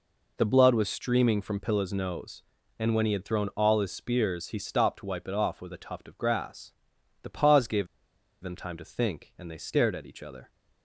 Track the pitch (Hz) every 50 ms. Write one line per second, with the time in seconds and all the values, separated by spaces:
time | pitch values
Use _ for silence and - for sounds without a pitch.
0 | _ _ _ _ _ _ _ - 113 104 127 131 131 127 123 113 104 - - -
1 | - 127 123 123 123 120 107 104 - - 104 98 - - 107 101 98 92 101 98
2 | 95 92 90 82 - - - - _ _ _ _ _ _ _ - 113 113 110 110
3 | 110 107 104 95 95 - 113 107 104 101 - 101 107 107 110 107 101 95 - -
4 | _ - 120 123 113 95 90 85 - - - 101 - - - 123 113 107 - -
5 | - 98 92 87 - 95 98 104 107 92 85 - 95 85 90 - - - 90 -
6 | - 82 82 _ - 120 117 95 73 - - - - - _ _ _ _ _ _
7 | _ _ _ _ - - - - - 147 151 143 120 - 107 104 95 - _ _
8 | _ _ _ _ _ _ _ _ 90 92 90 - - 90 85 80 78 - - -
9 | 120 107 82 - - _ _ - 90 85 82 78 - - - 147 123 110 90 80
10 | 73 69 - - 76 73 65 65 - _ _ _ _ _ _ _